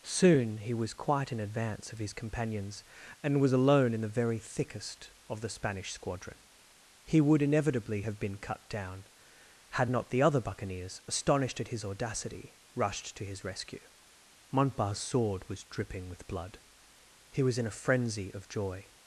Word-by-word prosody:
Soon 135 - +6
he 110 +3 -5
was 115 -2 -2
quite 140 +2 0
in 120 - -3
advance 110 +1 -4
of 115 - -12
his 105 -2 -5
companions, 105 -2 -5 0.4
and 145 -2 +3
was 140 -1 +6
alone 130 -2 +7
in 110 - -2
the 110 - -1
very 115 +1 0
thickest - - -7 0.2
of 110 -1 -6
the 115 - -4
Spanish 100 -1 -4
squadron. - - -8 0.7
He 160 - +6
would 150 +1 +7
inevitably 145 -8 +2
have 105 0 -6
been 100 -2 -4
cut - - -8
down, 95 -3 -7 0.7
had 125 -1 +2
not 120 -3 0
the 125 +2 +3
other 145 -3 +7
buccaneers, 95 -3 -8
astonished 140 -5 +2
at 115 -2 -5
his 115 -4 -5
audacity, 100 -1 -6 0.2
rushed - - -2
to 110 - -8
his 100 0 -9
rescue. 95 -1 -7 0.7
Montbar's 115 -7 +2
sword 110 -9 0
was 100 -1 -8
dripping 95 -4 -7
with 90 - -15
blood. - - -8 0.7
He 140 - +1
was 130 -1 +3
in 120 -2 0
a - - -6
frenzy 115 -6 +1
of 95 -2 -12
joy. 95 -2 -5
110 Hz, 165 wpm, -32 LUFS, 100-130 Hz, 0.7 s, alone